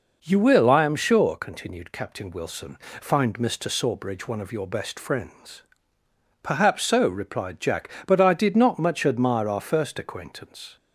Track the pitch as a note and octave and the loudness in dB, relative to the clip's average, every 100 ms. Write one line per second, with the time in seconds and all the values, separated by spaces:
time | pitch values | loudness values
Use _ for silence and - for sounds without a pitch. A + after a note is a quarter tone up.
0 | _ _ D#3 G3 A#3+ B3 A#2 C#3+ D3+ D3+ | _ _ 0 4 6 6 8 6 4 0
1 | - A3+ A#2 D#2 - E2 - F2 E2+ - | 2 4 2 -2 -10 -12 -14 -14 -14 -12
2 | G2+ - G2 E2+ E2 - D#2 C2+ - - | -12 -10 -12 -10 -10 -12 -14 -16 -18 -18
3 | - D3 B2 G#2 A#2 - B2+ - B2+ F#2+ | 0 2 2 0 -4 -4 -4 -2 -2 -4
4 | G2 F#2+ - A2 G2 A2 F#2+ G#2 - - | -8 -8 -8 -8 -6 -8 -6 -6 -6 -12
5 | - C3+ F2+ - - - _ _ _ _ | -4 -4 -4 -16 -20 -20 _ _ _ _
6 | _ _ _ _ - C#3+ G3+ - - - | _ _ _ _ -6 2 2 2 -2 0
7 | G2+ F#2 F#2+ A#2+ F#2 F2+ - F2 - - | 0 -2 -8 -8 -8 -6 -4 -4 -6 -18
8 | - F#3 F#3+ E3+ G#3 G#3 B3 - E3+ - | 0 4 4 4 2 4 4 4 -2 2
9 | D3+ A#2+ B2 A#2 G#2 G2+ - D#3+ C#3+ - | 0 2 2 2 0 -4 -2 -2 -2 -8
10 | - G2 E2+ - - - - _ _ | -12 -14 -14 -18 -20 -20 -20 _ _